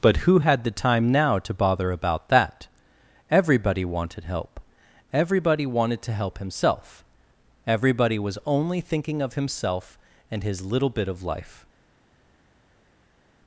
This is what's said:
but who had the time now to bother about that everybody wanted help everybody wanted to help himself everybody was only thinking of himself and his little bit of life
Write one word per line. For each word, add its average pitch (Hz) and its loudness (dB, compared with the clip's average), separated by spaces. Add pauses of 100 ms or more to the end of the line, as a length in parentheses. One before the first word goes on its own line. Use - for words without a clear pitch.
but - 4
who 180 6
had 143 2
the 113 -2
time 120 2
now 135 2
to - -8
bother 95 0
about 85 -4
that - 2 (640)
everybody 110 2
wanted 85 -6
help 85 -8 (520)
everybody 160 0
wanted 117 0
to 117 -4
help 101 -4
himself - -4 (640)
everybody 117 2
was 101 -6
only 160 0
thinking 151 -4
of 127 -6
himself 113 -4 (340)
and 104 -6
his 92 -4
little 127 0
bit 101 -4
of 90 -8
life - -8 (1800)